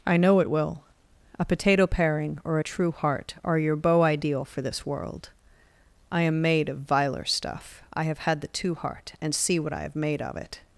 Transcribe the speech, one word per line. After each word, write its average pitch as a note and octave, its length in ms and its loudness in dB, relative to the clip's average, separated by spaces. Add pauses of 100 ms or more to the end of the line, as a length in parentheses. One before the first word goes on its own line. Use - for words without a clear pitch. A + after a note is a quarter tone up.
I F3 120 4
know F#3+ 220 6
it F3 100 2
will. D#3 300 -2 (600)
A F3 60 0
potato F#3+ 420 4
paring D3+ 560 0
or D#3+ 160 0
a D#3 40 2
true E3+ 300 -2
heart - 520 -2
are D#3+ 160 2
your D#3 160 2
beau E3+ 280 4
ideal D3 420 0
for - 160 -8
this C3 240 -6
world. - 440 -8 (840)
I F3 120 0
am D#3+ 180 2
made D#3+ 280 2
of C#3 100 -8
viler C#3 460 0
stuff. - 560 -6 (120)
I D#3+ 120 -2
have D#3 140 -2
had D#3 220 0
the - 60 -10
two - 280 -6
heart, - 460 -10
and D#3 140 -2
see F3 240 0
what D3+ 140 -4
I - 80 -6
have D3 140 -10
made D3+ 260 -2
of - 160 -8
it! - 240 -12 (160)